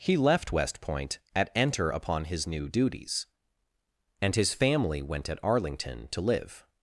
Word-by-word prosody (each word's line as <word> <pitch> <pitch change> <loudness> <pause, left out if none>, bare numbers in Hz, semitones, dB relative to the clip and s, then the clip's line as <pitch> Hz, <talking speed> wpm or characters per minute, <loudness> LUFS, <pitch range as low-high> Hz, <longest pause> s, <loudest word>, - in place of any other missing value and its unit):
He 185 0 +4
left 150 +4 +4
West 80 -5 0
Point 70 -1 -4 0.2
at - - +2
enter 115 - +3
upon 80 -3 -3
his 80 -1 -3
new 75 -3 -5
duties, 120 - 0 1.0
and 100 -1 +2
his 100 -4 +4
family 130 - +2
went 70 +1 -5
at - - -7
Arlington 65 -3 -1
to - - -3
live. - - -1
85 Hz, 160 wpm, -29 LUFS, -, 1.0 s, He